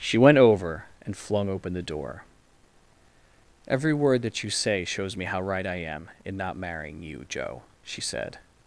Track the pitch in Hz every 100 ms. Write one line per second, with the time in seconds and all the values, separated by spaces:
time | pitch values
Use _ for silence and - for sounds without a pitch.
0 | - 117 135 147 123 101 87 78 - -
1 | - 98 - 104 101 95 92 90 85 76
2 | 64 - - _ _ _ _ _ _ _
3 | _ _ _ _ _ _ - 131 156 147
4 | 143 127 117 - 107 - 117 98 87 -
5 | 98 92 90 92 95 95 95 90 80 78
6 | 82 - - 95 92 87 90 82 78 78
7 | 80 64 - 67 64 64 - _ - -
8 | - 58 - - _ _